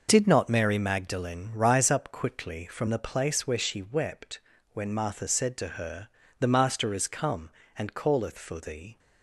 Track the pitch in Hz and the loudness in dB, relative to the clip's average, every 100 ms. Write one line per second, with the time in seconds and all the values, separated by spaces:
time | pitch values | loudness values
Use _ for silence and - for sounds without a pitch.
0 | - 214 208 139 104 113 107 104 101 98 | 8 6 8 6 6 2 4 2 0 -2
1 | 95 95 87 87 98 110 113 131 127 139 | -2 -6 -6 -8 -10 2 4 6 4 2
2 | - - 127 - - 82 87 - 113 113 | -2 -6 -6 -6 -10 -10 -10 -4 -2 -2
3 | - 131 143 147 - 117 - 104 95 143 | -2 -2 0 -2 -2 -2 -2 -6 -4 -4
4 | 117 80 - - _ _ _ - 104 107 | -4 -8 -16 -18 _ _ _ -8 -4 -2
5 | 107 - 92 - 127 123 90 - 85 82 | -2 -4 -4 -2 -2 -4 -10 -8 -10 -10
6 | 104 _ _ _ 123 127 131 - 113 98 | -14 _ _ _ 2 4 2 0 -2 -2
7 | - - 151 95 80 _ - - 104 - | -4 -4 -4 -4 -10 _ -18 -8 -8 -2
8 | 151 139 98 - - 82 78 78 95 113 | 0 2 0 -8 -12 -10 -10 -12 -16 -20
9 | _ _ | _ _